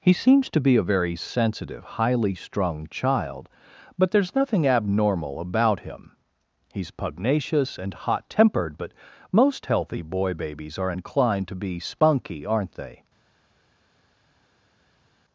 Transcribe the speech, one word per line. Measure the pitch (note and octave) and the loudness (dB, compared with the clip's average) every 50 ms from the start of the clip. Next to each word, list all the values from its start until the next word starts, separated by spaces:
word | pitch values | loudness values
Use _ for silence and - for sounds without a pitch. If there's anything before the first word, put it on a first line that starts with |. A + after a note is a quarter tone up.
He | _ F3 F3+ | _ 4 4
seems | - - B3+ C4+ C#4 C4 - | 6 6 6 6 6 4 2
to | - D3+ | -2 2
be | B2+ C3+ B2+ | 4 4 4
a | A2+ F2+ | 4 4
very | F2 G2+ F#2 F2 F2 E2+ | 4 2 2 2 0 -2
sensitive, | E2+ - - - A#2+ A#2 A2+ G#2+ - F2+ D2 - A#1+ - | -6 -8 -6 -2 0 0 0 0 -4 -8 -10 -10 -12 -12
highly | - - - A2 A#2+ B2+ A#2+ A2+ G2 F#2+ | -12 -2 -2 0 0 2 2 0 0 -2
strung | - - - - G#2 F#2+ F2+ D#2 D#2 D#2 - | -4 -10 -8 -4 -2 -2 -2 -2 -4 -8 -10
child, | - - - C3 C3+ A#2 E2+ C#2 C#2 C2+ - - _ _ _ - - - - - _ - | -8 -4 -2 0 0 0 -2 -4 -8 -12 -14 -18 _ _ _ -20 -20 -20 -20 -16 _ 0
but | F#3 F3+ | 0 2
there's | - G#3 F#3 F3 _ | 2 0 0 2 _
nothing | C4+ C4+ - - F3+ D3+ | -2 0 2 0 2 2
abnormal | C3+ B2+ A#2+ G#2+ G2+ G2+ G#2+ G#2+ G#2 G2 E2+ D#2 C#2+ C#2 D#2 | 4 2 2 2 2 2 2 2 2 2 0 -2 -4 -6 -6
about | F2 F2+ F2+ A2 A#2 A2+ G#2 - | -6 -2 0 2 2 2 2 0
him. | - D#2 - - - - _ _ _ _ _ _ _ _ _ _ _ _ _ | -4 -12 -14 -14 -16 -20 _ _ _ _ _ _ _ _ _ _ _ _ _
He's | G2 F2+ - | -6 -6 -6
pugnacious | _ - G#2 E2 C#2+ E2+ F#2+ A#2+ C#3+ D#3 - - E3 D3+ C3+ - - | _ -6 -6 -6 -6 -4 -2 0 0 0 -2 0 0 -2 -2 -2 -6
and | - F#2 G2 F#2 | -8 -8 -8 -8
hot | - - A#2+ A2+ - _ _ | -6 -4 -2 -2 -2 _ _
tempered, | - - A3+ A3 - A2+ F2 D#2+ D2+ - | 2 4 4 4 4 0 -2 -2 -4 -8
but | - G#2 _ _ - - - - - _ | -10 -10 _ _ -20 -20 -20 -20 -8 _
most | - - C4 C#4+ C4+ - - | 2 4 4 4 0 -4 -2
healthy | - A#2 F#2+ E2 - - F2 | 0 0 0 0 -2 -6 -8
boy | E2 D#2+ F2+ F#2+ F#2+ F#2+ F2+ | -6 -4 -2 -2 0 0 -2
babies | D#2 E2 D#2 D2+ D2 D2+ D2+ - - | -2 -6 -8 -6 -8 -10 -10 -6 -4
are | F#2+ F#2+ | -4 -2
inclined | F2 F2+ - - - C#3+ B2+ A#2 G#2 G2 F#2+ - | -4 -4 -8 -2 0 2 2 2 2 0 -2 -4
to | F#2+ | -6
be | F#2 G2+ F#2+ F2+ E2+ | -6 -6 -4 -6 -6
spunky, | - - - _ D#3 D#3+ D3+ B2 _ - F2 D2 D2 | -8 -10 0 _ 2 2 2 0 _ -6 -10 -8 -4
aren't | G2+ A2 A2 G2 - | -2 -2 -2 -2 -4
they? | _ - C#2+ B1 A#1+ _ _ _ _ _ _ _ _ _ _ _ _ _ _ _ _ _ _ _ _ _ _ _ _ _ _ _ _ _ _ _ _ _ _ _ _ _ _ _ _ _ _ _ _ _ _ _ | _ -12 -12 -12 -14 _ _ _ _ _ _ _ _ _ _ _ _ _ _ _ _ _ _ _ _ _ _ _ _ _ _ _ _ _ _ _ _ _ _ _ _ _ _ _ _ _ _ _ _ _ _ _